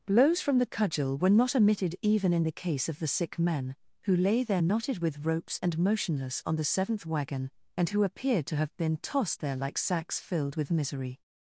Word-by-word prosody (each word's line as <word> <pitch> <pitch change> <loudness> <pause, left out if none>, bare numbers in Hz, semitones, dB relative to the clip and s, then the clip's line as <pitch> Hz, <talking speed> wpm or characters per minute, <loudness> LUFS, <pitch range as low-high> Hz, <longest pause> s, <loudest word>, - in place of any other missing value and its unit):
Blows 270 - +5
from 280 -3 +2
the 250 - +4
cudgel 150 - -1
were 185 +6 +3
not 240 +6 +5
omitted 205 -7 +3
even 210 -4 +3
in 170 -1 +2
the 160 - 0
case 160 -4 -2
of 150 - -6
the 160 - -3
sick 165 +4 -1
men, 150 -6 -1 0.3
who 190 -3 +2
lay 200 +8 +3
there 200 -7 +1
knotted 215 +6 0
with 155 -3 -3
ropes 160 +1 -1
and 175 -3 -1
motionless 165 -9 0
on 160 - 0
the 155 - -2
seventh 195 +5 0
wagon, 140 -4 -3 0.2
and 175 -2 +1
who 205 0 +2
appeared 200 - 0
to 155 - -3
have 155 0 -2
been 160 -1 0
tossed 255 - -2
there 140 -3 -2
like 135 +1 -4
sacks 170 -2 -1
filled 145 -6 -3
with 150 -2 -3
misery. 135 -5 -2
170 Hz, 210 wpm, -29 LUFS, 150-205 Hz, 0.3 s, Blows